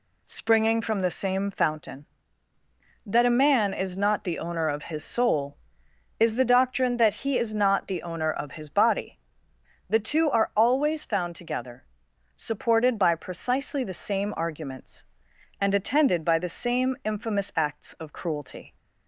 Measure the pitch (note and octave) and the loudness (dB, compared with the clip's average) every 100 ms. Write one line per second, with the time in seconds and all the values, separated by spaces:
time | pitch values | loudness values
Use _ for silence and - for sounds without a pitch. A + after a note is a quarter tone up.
0 | _ _ - - - A3 A3 A3+ A3 G#3 | _ _ -12 -8 2 4 4 0 0 0
1 | F#3 - F#3+ F#3+ G3 - E3 D#3 - C3+ | 0 0 -2 -2 -2 0 0 0 -10 -12
2 | D3 _ _ _ _ _ _ _ _ _ | -16 _ _ _ _ _ _ _ _ _
3 | - A3+ A#3+ A#3+ C#4+ C4 G3+ F#3+ F#3+ F#3 | 0 2 4 4 4 4 0 -2 -4 0
4 | G3+ G#3+ - E3 E3+ E3+ D#3+ D3 - D#3 | 0 0 -2 -4 -4 -2 -2 -2 -6 -6
5 | - - A#3+ D#3 C#3 - _ _ _ _ | -4 0 2 0 -2 -12 _ _ _ _
6 | _ _ A3+ A3 A#3+ B3 B3+ - B3+ A#3+ | _ _ 0 2 4 4 4 0 -2 2
7 | A3 - C#4 C4+ A3 G#3+ G3 G3 - F#3 | 2 2 -2 0 0 0 2 2 0 -6
8 | E3+ E3 D#3 - D3 D#3+ D3+ - A3+ E3+ | -4 -2 -2 -2 -6 -8 -4 2 2 2
9 | A2+ _ _ _ _ _ _ _ _ G#3+ | -4 _ _ _ _ _ _ _ _ -2
10 | G#3+ D#4 D#4+ A3+ - - A#3 C4+ D4 D#4 | 0 0 2 2 0 2 2 2 0 -2
11 | - G3 F3 E3+ E3 C3+ B2 A#2+ _ _ | -2 -2 -2 -8 -6 -6 -6 -14 _ _
12 | _ _ _ - - G#3+ - A3+ B3 A3 | _ _ _ -10 -6 -2 2 2 2 2
13 | F3+ E3 - F3 - C4 - C#4+ A3 F3+ | 2 0 -4 -6 -2 -2 -2 -4 -2 -4
14 | - G3 G3+ - E3 D3+ C#3+ C3 - - | -4 -2 -2 -2 -4 -4 -8 -8 -8 -10
15 | - _ _ _ - _ G3 G3 - C#4+ | -10 _ _ _ -20 _ 0 0 2 4
16 | C#4+ F3 D#3+ E3 F3 - A#3+ B3 B3+ C4 | 4 4 2 2 0 -2 0 0 0 -2
17 | A3 G#3+ A3+ G3+ - - D3 - - - | -4 -4 -2 -2 -2 -2 -2 -4 -10 -8
18 | D#3 - E3+ D3+ C#3 A2 D#2 _ _ _ | -10 -6 -4 -4 -6 -14 -16 _ _ _